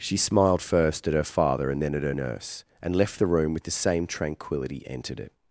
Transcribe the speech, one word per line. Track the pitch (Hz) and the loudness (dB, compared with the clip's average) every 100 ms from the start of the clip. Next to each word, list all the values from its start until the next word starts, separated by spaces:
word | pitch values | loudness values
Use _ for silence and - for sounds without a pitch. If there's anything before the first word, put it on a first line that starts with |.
She | - 98 | -2 -2
smiled | - 104 95 90 | 2 6 6 4
first | - 90 80 - 85 | 2 4 4 2 0
at | |
her | 76 | 0
father | 76 - 76 65 67 | 0 2 2 2 -2
and | 69 | -2
then | 76 | -2
at | 73 | -2
her | 71 | -2
nurse; | 67 64 52 - - _ _ | -2 -4 -8 -12 -14 _ _
and | 87 | -2
left | 90 101 - | 0 0 2
the | |
room | 95 82 78 | 2 4 2
with | 80 | -2
the | - | -6
same | - 98 85 | -2 0 0
tranquillity | 85 - 76 76 - 73 65 67 | -2 -4 -6 -6 -6 -4 -4 -8
entered | - 65 - 69 | -10 -10 -8 -10
it. | - _ _ | -12 _ _